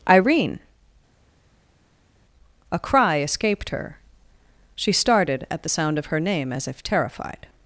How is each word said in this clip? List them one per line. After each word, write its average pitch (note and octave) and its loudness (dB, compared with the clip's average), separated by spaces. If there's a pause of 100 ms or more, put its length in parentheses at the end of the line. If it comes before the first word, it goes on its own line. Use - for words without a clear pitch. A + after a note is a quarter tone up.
"Irene" F#3+ 4 (2250)
A E3+ -4
cry F3+ 2
escaped G3+ -2
her; - -10 (800)
she - 0
started F3+ 2
at E3 -6
the - -8
sound D#3 -2
of D3 -4
her D#3 -2
name D#3 -2
as C3+ -6
if C3 -10
terrified. - -4 (200)